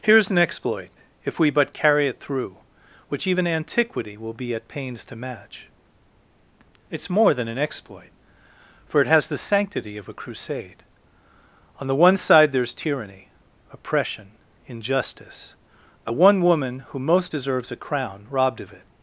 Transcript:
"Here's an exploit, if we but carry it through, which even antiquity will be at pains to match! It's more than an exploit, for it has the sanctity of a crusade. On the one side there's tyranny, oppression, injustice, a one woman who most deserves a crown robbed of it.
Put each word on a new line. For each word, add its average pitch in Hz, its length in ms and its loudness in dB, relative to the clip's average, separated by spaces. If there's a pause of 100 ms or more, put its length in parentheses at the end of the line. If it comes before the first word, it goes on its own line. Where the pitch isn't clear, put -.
"Here's 214 280 4
an 185 80 2
exploit, 113 500 -2 (340)
if - 160 -6
we 151 120 4
but 139 220 2
carry 147 340 2
it 123 120 -6
through, 120 380 -6 (520)
which 147 180 -4
even 180 180 2
antiquity 160 720 -2
will 113 160 -8
be 120 220 -4
at 113 120 -8
pains 127 380 -8
to - 100 -12
match! 117 540 -14 (1200)
It's - 200 -6
more 185 260 4
than 120 120 -2
an 117 120 -6
exploit, - 500 -6 (760)
for 156 120 2
it 135 80 4
has 151 200 4
the 147 100 -4
sanctity 123 600 -2
of 104 120 -12
a 107 40 -14
crusade. 113 680 -8 (960)
On 139 60 -6
the 135 100 0
one 175 220 6
side 156 340 8
there's 127 220 0
tyranny, 110 580 -8 (400)
oppression, - 640 -6 (280)
injustice, - 920 -6 (500)
a 117 60 -6
one 185 300 4
woman 147 380 0 (100)
who 139 100 -8
most 170 320 0
deserves 131 420 -4
a 123 60 -8
crown 107 520 -8
robbed 131 320 0
of 98 100 -12
it. 95 140 -20 (180)